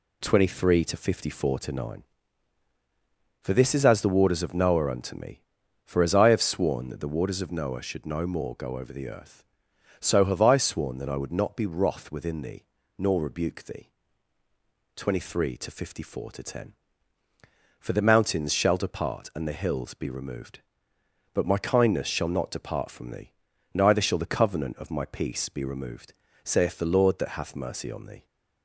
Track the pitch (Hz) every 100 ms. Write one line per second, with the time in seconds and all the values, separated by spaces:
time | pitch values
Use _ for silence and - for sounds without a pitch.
0 | _ _ - 104 95 - 92 87 80 -
1 | - 90 76 - 71 65 - 65 57 50
2 | _ _ _ _ _ _ _ _ _ _
3 | _ _ _ _ - 98 127 147 139 110
4 | 104 95 95 85 85 87 90 85 73 62
5 | - - 50 - _ _ _ _ _ 90
6 | 85 98 113 110 - - 82 64 64 52
7 | 73 78 95 92 87 85 71 64 - -
8 | 78 78 87 85 65 62 64 65 65 65
9 | 64 50 - - _ _ _ _ _ _
10 | - 104 95 90 110 135 - - 69 64
11 | 69 69 67 90 101 - 104 82 92 -
12 | - 76 85 80 62 50 _ _ _ -
13 | 98 92 73 67 82 - - - _ _
14 | _ _ _ _ _ _ _ _ _ -
15 | - 95 - - 73 62 - - 87 -
16 | - 64 55 - - - 107 _ _ _
17 | _ _ _ _ _ _ _ _ - 92
18 | 104 110 107 82 73 - 92 90 - -
19 | 73 55 - - 80 73 92 69 60 -
20 | 67 65 67 60 57 - _ _ _ _
21 | _ _ _ - - 98 - 123 117 82
22 | - - 85 90 - - - 76 - -
23 | 60 52 53 _ _ _ _ 95 98 104
24 | - 87 80 - 110 90 67 - - 78
25 | 71 - 73 57 - 73 67 67 64 57
26 | - _ _ _ - 101 87 - 82 95
27 | 95 92 - - 73 71 64 - 60 52
28 | 52 50 _ _ _ _